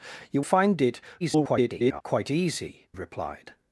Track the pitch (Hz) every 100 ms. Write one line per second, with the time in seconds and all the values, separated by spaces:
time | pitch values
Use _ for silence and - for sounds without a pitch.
0 | - - - 139 143 185 202 170 123 -
1 | - - 165 156 143 131 120 - 123 -
2 | - 120 101 151 180 - 80 - _ 98
3 | 85 - 76 73 - - _